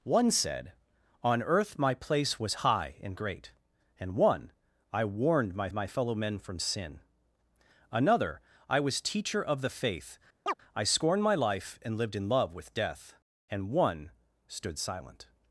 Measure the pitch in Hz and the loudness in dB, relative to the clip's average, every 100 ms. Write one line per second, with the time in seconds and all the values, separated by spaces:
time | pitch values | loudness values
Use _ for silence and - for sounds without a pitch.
0 | 123 185 240 - - 65 65 - _ _ | 4 4 4 4 0 -4 -8 -18 _ _
1 | _ _ 120 120 120 180 214 - 135 123 | _ _ 2 2 4 2 2 0 0 0
2 | - 147 143 - 107 - 135 107 73 - | 0 0 0 -2 -2 2 2 2 -2 -8
3 | 101 92 104 82 - _ _ _ _ _ | -10 -6 -6 -6 -12 _ _ _ _ _
4 | 92 101 202 95 - _ _ _ _ 104 | -6 4 4 4 -6 _ _ _ _ -2
5 | 110 101 143 160 107 92 95 104 98 - | 0 2 4 4 2 -2 -4 -2 -4 -2
6 | 120 107 107 101 - 87 - 107 82 80 | 0 0 -2 -4 -6 -6 -4 -4 -6 -10
7 | _ _ _ _ _ _ _ _ _ 113 | _ _ _ _ _ _ _ _ _ 2
8 | 151 226 95 71 _ _ - 139 143 - | 4 4 2 -4 _ _ -2 0 0 -2
9 | - 208 202 208 - 139 131 - 123 82 | -2 -2 -2 -2 -2 -2 -2 -2 -2 -2
10 | - - _ _ 403 - - - 104 - | -10 -20 _ _ -6 -6 -8 -4 0 2
11 | 160 196 214 190 113 98 - - 117 110 | 2 2 2 2 2 0 -6 -10 -6 -2
12 | 117 101 98 131 95 87 - - 98 73 | -2 -2 0 2 2 -4 -8 -2 -2 -4
13 | - - _ _ _ 101 98 151 139 80 | -16 -20 _ _ _ -6 -2 2 2 0
14 | 76 _ _ _ _ - 95 80 - 92 | -12 _ _ _ _ -8 -8 -6 -6 -6
15 | 64 - - _ _ | -10 -20 -20 _ _